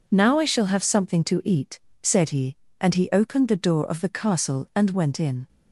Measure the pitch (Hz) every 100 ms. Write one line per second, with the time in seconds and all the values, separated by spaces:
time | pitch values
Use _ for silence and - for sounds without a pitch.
0 | _ 196 214 302 302 - 190 196 - 214
1 | 185 175 160 185 - 160 127 - _ _
2 | - 202 156 143 131 - - _ 185 180
3 | 180 190 220 277 254 196 185 160 - 165
4 | 190 - 220 175 - 135 135 202 208 185
5 | 151 135 156 127 131 _ _